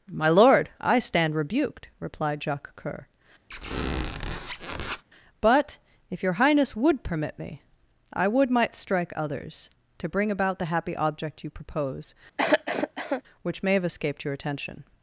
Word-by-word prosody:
"My 155 -2 +2
lord, 210 +11 +8
I - - +4
stand 165 -9 +2
rebuked," 155 - -2
replied 150 -1 -4
Jacques 145 -1 -5
Coeur. - - -10 2.3
"But, 260 +7 +5 0.3
if 180 +1 -9
your 185 -1 +2
highness 280 - +5
would 270 +4 +2
permit 155 -3 -5
me, - - -11 0.5
I 180 +3 +2
would 265 +4 +3
might 240 -2 +2
strike 180 -3 -1
others, 150 -4 -4 0.3
to 175 - -5
bring 200 +5 0
about 190 -2 0
the 180 -3 -3
happy 170 0 -2
object 155 0 -3
you 155 - -9
propose, 145 - -6 1.3
which 175 +2 -6
may 190 0 +3
have 195 -2 +3
escaped 150 -4 -1
your 145 -2 -4
attention." 145 0 -7
175 Hz, 135 wpm, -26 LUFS, 155-210 Hz, 2.3 s, lord